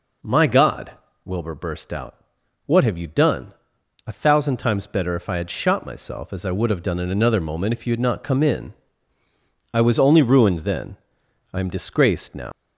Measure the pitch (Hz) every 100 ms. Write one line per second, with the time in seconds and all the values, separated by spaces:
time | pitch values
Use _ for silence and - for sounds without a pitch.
0 | _ _ 107 131 156 123 147 62 - -
1 | _ _ - 92 80 76 87 76 - 78
2 | 64 _ _ _ _ _ - 175 127 85
3 | 82 - 156 80 98 _ _ _ _ _
4 | - - 151 147 143 127 123 101 - 101
5 | 87 87 - 90 85 - 185 196 - 55
6 | - 62 - 92 95 92 113 92 92 87
7 | 90 98 117 107 80 82 101 117 123 117
8 | 123 - - 135 151 80 55 - _ _
9 | _ _ _ _ _ _ _ 117 117 117
10 | 139 160 120 135 107 85 87 78 50 -
11 | _ _ _ _ _ 92 92 90 - -
12 | 131 85 - 69 58 - _